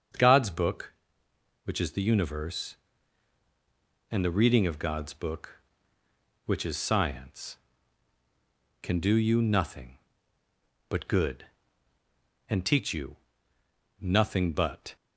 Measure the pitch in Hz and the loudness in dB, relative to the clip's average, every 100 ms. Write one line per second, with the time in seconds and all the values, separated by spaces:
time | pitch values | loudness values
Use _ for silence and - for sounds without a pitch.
0 | _ - 123 139 110 82 87 - - _ | _ 4 6 6 4 0 -2 -2 -14 _
1 | _ _ _ _ _ _ - - 85 - | _ _ _ _ _ _ -10 -4 -2 0
2 | 98 110 78 76 78 - - - _ _ | 2 2 2 -4 -8 -8 -12 -16 _ _
3 | _ _ _ _ _ _ _ _ _ _ | _ _ _ _ _ _ _ _ _ _
4 | _ 107 87 87 120 117 90 76 82 78 | _ -2 0 2 4 4 2 -2 -4 -4
5 | 76 - 82 78 - - _ _ _ _ | -8 -8 -6 -6 -12 -20 _ _ _ _
6 | _ _ _ _ - 95 85 73 - 107 | _ _ _ _ -4 -2 -2 -6 0 0
7 | 82 64 65 - - - _ _ _ _ | 0 -4 -14 -16 -18 -18 _ _ _ _
8 | _ _ _ _ _ _ _ _ - 90 | _ _ _ _ _ _ _ _ -2 0
9 | 92 113 110 117 113 104 82 - 64 65 | 2 2 2 2 2 2 0 -8 -18 -20
10 | _ _ _ _ _ _ _ _ _ 87 | _ _ _ _ _ _ _ _ _ -6
11 | - 98 76 65 - _ _ _ _ _ | 0 0 0 -4 -18 _ _ _ _ _
12 | _ _ _ _ _ 101 87 143 - 80 | _ _ _ _ _ -2 2 0 0 -6
13 | 69 73 _ _ _ _ _ _ _ _ | -8 -14 _ _ _ _ _ _ _ _
14 | 92 98 107 95 87 80 80 76 - - | 0 2 2 0 -2 0 -2 -4 -18 -20
15 | _ | _